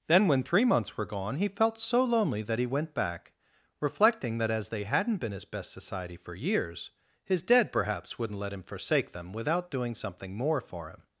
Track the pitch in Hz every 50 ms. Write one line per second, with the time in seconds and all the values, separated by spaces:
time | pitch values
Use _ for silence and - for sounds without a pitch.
0 | _ - 156 190 214 180 143 131 127 - - 196 254 247 175 120 104 - - -
1 | 104 95 104 98 95 101 127 156 202 196 190 - 220 226 226 - - - - 247
2 | 254 240 233 226 214 156 113 104 107 107 113 117 127 120 127 143 165 160 _ 120
3 | 104 87 87 - _ - _ _ _ _ _ _ _ _ _ _ - 139 - -
4 | 202 226 233 - - 117 113 117 113 110 113 110 104 - 117 104 101 101 131 160
5 | 202 240 220 175 135 107 104 95 - _ - 101 90 - - 95 - - 104 95
6 | 90 87 87 85 _ - 85 90 120 180 220 170 95 85 82 78 - - _ _
7 | _ _ _ _ _ - 190 170 - - 240 247 208 131 - 117 95 107 104 87
8 | - - - - 117 110 107 98 101 101 101 95 90 - 101 95 - - 156 143
9 | - - - 92 85 90 98 110 113 139 165 180 175 - - 127 123 120 113 -
10 | - 101 87 - 98 92 95 107 127 151 160 131 - - - 87 80 78 82 -
11 | _ _ _ _